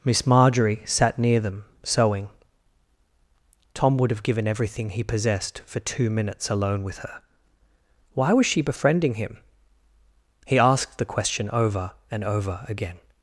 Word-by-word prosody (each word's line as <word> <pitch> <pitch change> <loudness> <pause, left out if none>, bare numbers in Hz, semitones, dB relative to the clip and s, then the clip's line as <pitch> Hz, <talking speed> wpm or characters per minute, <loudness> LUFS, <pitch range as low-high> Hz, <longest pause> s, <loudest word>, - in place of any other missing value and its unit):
Miss 120 -5 +2
Marjorie 125 -4 +5
sat 115 +2 +2
near 120 0 +4
them, 105 -1 -6 0.2
sewing. 105 -3 +1 1.5
Tom 135 0 +3
would 125 -1 +3
have 110 -4 -4
given 115 -2 -1
everything 110 0 -3
he 115 +4 -4
possessed 110 -3 -2
for - - -7
two 120 -3 -2
minutes 110 -2 -3
alone 100 -1 -1
with 95 -2 -9
her. - - -12 1.0
Why 130 +11 +2
was 250 0 +5
she 160 - +2
befriending 145 0 +1
him? 110 -1 -7 1.1
He 130 -1 +2
asked 130 +2 +4
the - - -2
question 105 - -2
over 105 -5 -1 0.2
and 105 -1 -4
over 105 +2 -4
again. 100 -5 -7
110 Hz, 145 wpm, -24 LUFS, 105-125 Hz, 1.5 s, Marjorie